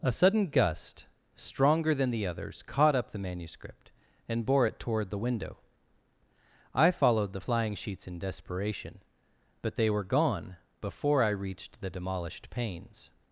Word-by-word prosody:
A 130 - +3
sudden 195 - +5
gust, 90 - +1 0.3
stronger 155 +3 +3
than 135 -3 +1
the 115 -4 -1
others, 90 -3 -6
caught 150 +1 +4
up 125 -4 -1
the 105 - -6
manuscript 90 -4 -9 0.4
and 115 -1 -2
bore 135 -1 +5
it 110 - 0
toward 110 -4 -2
the 105 - -4
window. 120 +1 -3 1.2
I 160 +7 +7
followed 110 - +3
the 95 - -6
flying 115 -1 0
sheets 100 -2 -6
in 90 -1 -8
desperation, 95 +2 -5 0.6
but - - -3
they 110 -1 +3
were 105 -1 0
gone 95 - +1 0.2
before 145 -3 +2
I 110 - +4
reached 95 -2 -6
the 95 - -4
demolished 90 -1 -6
panes. 110 -8 -6
110 Hz, 155 wpm, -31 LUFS, 95-130 Hz, 1.2 s, I